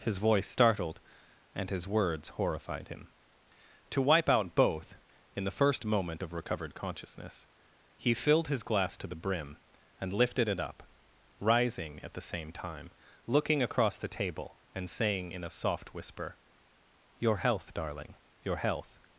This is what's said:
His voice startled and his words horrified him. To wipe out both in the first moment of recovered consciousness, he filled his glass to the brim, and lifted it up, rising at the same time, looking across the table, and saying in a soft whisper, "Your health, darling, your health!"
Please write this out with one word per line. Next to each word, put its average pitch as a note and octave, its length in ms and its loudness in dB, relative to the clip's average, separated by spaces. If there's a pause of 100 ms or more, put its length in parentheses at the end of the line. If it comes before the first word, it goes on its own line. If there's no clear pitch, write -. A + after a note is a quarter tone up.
His G2+ 160 -2
voice G#2 300 4
startled G2 520 4 (540)
and G#2 160 -4
his F#2 180 -2
words F#2+ 420 0
horrified D#2+ 580 -4
him. - 220 -12 (840)
To C#3 100 2
wipe D3+ 280 4
out G#2+ 260 4
both F2+ 400 2 (400)
in G2 80 -2
the F#2+ 80 0
first C#3+ 340 2
moment F#2 380 0
of F2 100 -6
recovered E2 420 -4
consciousness, - 760 -10 (480)
he A#2 180 2
filled D#3 340 4
his C#3+ 160 -2
glass G2 340 2
to - 100 -8
the E2 80 -6
brim, D#2+ 420 -4 (420)
and F#2+ 140 -2
lifted A#2 340 2
it F#2 120 0
up, - 240 -6 (560)
rising G#2 600 2
at - 120 -10
the - 80 -6
same D#2+ 300 -6
time, D#2+ 380 -10 (360)
looking D3 360 2
across A2+ 360 2
the G2 100 -6
table, E2 500 -4 (160)
and F2+ 160 -4
saying G2 420 0
in F2+ 120 -6
a E2+ 60 -6
soft - 440 -2
whisper, E2 440 -8 (800)
"Your A2 200 2
health, A2+ 360 0
darling, D2 420 -6 (260)
your F2 160 0
health!" F2 420 -4 (200)